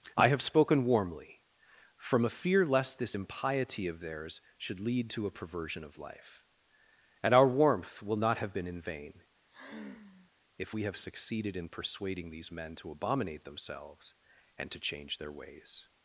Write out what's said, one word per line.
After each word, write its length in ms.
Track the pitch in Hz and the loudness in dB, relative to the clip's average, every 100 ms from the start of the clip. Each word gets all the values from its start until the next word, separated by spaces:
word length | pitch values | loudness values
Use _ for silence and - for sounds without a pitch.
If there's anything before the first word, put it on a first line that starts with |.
| - - | -2 4
I 120 | 113 | 6
have 120 | 135 | 6
spoken 440 | - 156 147 147 | 4 4 6 4
warmly, 600 | 123 117 92 76 - - _ _ _ - - | 6 4 2 -6 -14 -20 _ _ _ -20 -20
from 300 | _ - 127 | _ 2 4
a 40 | 117 | 4
fear 360 | - 180 190 | 0 2 4
lest 320 | 170 131 131 - | 6 4 2 -2
this 180 | 117 | -2
impiety 760 | 101 95 - 135 135 127 - 90 | -2 -6 -4 -2 0 -2 -2 -4
of 100 | 82 | -4
theirs 420 | 82 78 80 - _ _ | -8 -8 -8 -10 _ _
should 220 | - 95 | -8 -4
lead 320 | 110 123 117 | -2 -2 -2
to 160 | 117 101 | -2 -4
a 40 | |
perversion 520 | - 85 87 80 - | -6 -8 -6 -6 -8
of 160 | 76 76 | -10 -12
life. 460 | 73 - - - _ _ _ _ _ _ _ _ | -12 -14 -18 -20 _ _ _ _ _ _ _ _
And 120 | 107 | 6
our 120 | 123 135 | 8 8
warmth 540 | 131 151 104 85 - | 8 6 4 -2 -10
will 160 | 101 107 | -2 2
not 200 | 113 113 | 2 2
have 180 | 104 | -2
been 140 | 95 90 | -4 -4
in 140 | 87 | -6
vain, 420 | 85 78 73 - _ _ _ - - 220 214 226 202 190 _ _ _ - | -8 -8 -10 -18 _ _ _ -20 -16 -12 -12 -14 -20 -20 _ _ _ -12
if 180 | 95 | -6
we 100 | 110 | -4
have 140 | 104 95 | -4 -6
succeeded 600 | - - - 113 104 90 | -8 -4 -2 -2 -2 -4
in 120 | 85 | -8
persuading 600 | - - - 98 92 85 | -6 -4 -2 -4 -6 -8
these 220 | 80 80 | -10 -10
men 240 | 82 80 82 | -8 -10 -10
to 140 | 85 | -12
abominate 540 | 73 101 135 95 76 | -4 0 0 -2 -8
themselves, 680 | - 71 - 69 73 73 - _ _ _ _ - | -12 -6 -6 -6 -14 -16 -20 _ _ _ _ -12
and 120 | 73 | -10
to 80 | 76 | -8
change 380 | - 73 71 - | -8 -8 -10 -8
their 140 | 76 | -8
ways. 580 | 71 67 76 - - - _ | -10 -14 -16 -14 -14 -16 _